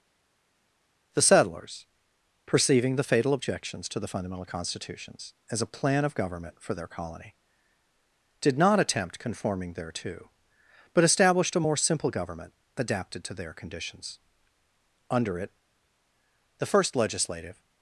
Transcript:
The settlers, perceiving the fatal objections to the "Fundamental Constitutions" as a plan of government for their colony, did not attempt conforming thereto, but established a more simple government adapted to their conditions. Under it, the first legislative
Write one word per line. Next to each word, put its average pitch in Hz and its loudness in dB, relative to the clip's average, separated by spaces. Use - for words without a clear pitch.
The 143 2
settlers, - 4
perceiving 131 4
the 135 0
fatal 127 2
objections - -6
to - -6
the 98 -6
"Fundamental 92 -6
Constitutions" - -10
as 113 -4
a 110 -4
plan 143 0
of 151 -4
government 87 -6
for - -6
their 85 -6
colony, 85 -12
did 135 4
not 196 6
attempt 98 -2
conforming 95 -4
thereto, 82 -10
but 170 6
established 180 4
a 160 2
more 156 2
simple 151 0
government 87 -6
adapted 101 -4
to - -10
their 85 -10
conditions. - -12
Under 107 0
it, 101 -8
the 131 -2
first - 2
legislative 90 -2